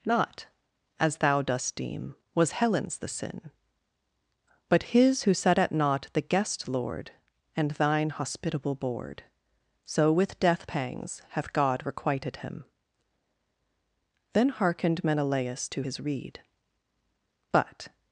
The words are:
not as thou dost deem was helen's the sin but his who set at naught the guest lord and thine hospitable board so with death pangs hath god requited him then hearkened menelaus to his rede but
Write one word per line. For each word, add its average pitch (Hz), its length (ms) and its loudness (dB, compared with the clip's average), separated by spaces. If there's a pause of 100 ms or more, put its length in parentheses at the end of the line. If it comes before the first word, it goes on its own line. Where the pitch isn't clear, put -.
not 226 420 0 (520)
as 156 180 2
thou 143 240 2
dost 131 340 -2
deem 123 400 -6 (180)
was 165 180 4
helen's - 480 0
the - 100 -6
sin - 420 -10 (1200)
but 170 220 2
his 262 320 6
who 190 120 4
set 175 260 4
at 185 140 2
naught 143 400 0
the 151 80 2
guest - 480 -2
lord 123 420 -4 (460)
and 147 160 0
thine 151 380 0
hospitable 143 640 -6
board 113 480 -6 (600)
so 156 280 2
with 190 260 2
death 175 300 2
pangs - 640 -6
hath - 240 -6
god 139 320 0
requited 139 520 -4
him - 280 -10 (1700)
then 247 160 4
hearkened 175 520 0
menelaus 139 680 0
to 131 140 -4
his 131 200 -6
rede 135 420 -6 (1080)
but - 380 -2 (240)